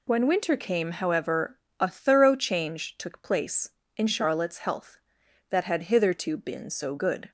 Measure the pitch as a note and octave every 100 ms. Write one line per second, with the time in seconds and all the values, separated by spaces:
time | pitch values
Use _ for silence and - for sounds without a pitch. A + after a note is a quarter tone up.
0 | - A#3 B3+ F#4 - D4 - F3 E3 E3+
1 | F3+ E3+ E3 E3 - - _ _ F3+ -
2 | - C4+ C4+ C4+ - F3 D#3 D#3+ - -
3 | - - - F3+ - - - _ _ -
4 | G#3+ - D#3 D#3+ E3+ - - - - -
5 | _ _ _ _ _ F#3 F#3 E3+ E3 A#3
6 | G3+ F3 - D#3 - - G#3 - C#3 C#3
7 | F#3 C#3 -